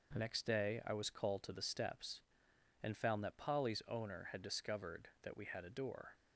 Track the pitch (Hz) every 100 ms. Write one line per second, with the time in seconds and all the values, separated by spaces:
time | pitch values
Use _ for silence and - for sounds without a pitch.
0 | _ 110 110 - - 110 101 113 - 107
1 | 104 - 107 98 - 95 - - 113 -
2 | - - _ _ _ _ _ _ 110 107
3 | 117 107 101 - - 147 127 104 - 117
4 | 107 87 95 98 101 - - 104 92 82
5 | - - - - 104 95 87 127 131 -
6 | - - _